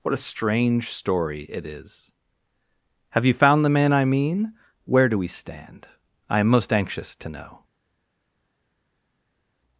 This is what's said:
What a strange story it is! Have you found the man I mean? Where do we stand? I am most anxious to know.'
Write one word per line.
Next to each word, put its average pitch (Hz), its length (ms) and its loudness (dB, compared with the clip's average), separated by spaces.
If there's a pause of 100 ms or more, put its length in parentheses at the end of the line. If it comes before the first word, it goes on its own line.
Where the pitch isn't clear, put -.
What - 120 -2
a - 140 -4
strange 117 600 0
story 80 600 -4
it 85 160 -10
is! - 460 -14 (1000)
Have 117 140 -2
you 127 100 4
found 147 300 4
the 147 40 2
man 143 240 4
I 139 120 2
mean? 156 480 0 (320)
Where 127 240 4
do 110 100 2
we 90 80 -2
stand? - 640 -14 (400)
I 107 100 0
am 104 80 2
most 120 260 2
anxious 95 440 -4
to - 120 -12
know.' 73 300 -14 (2250)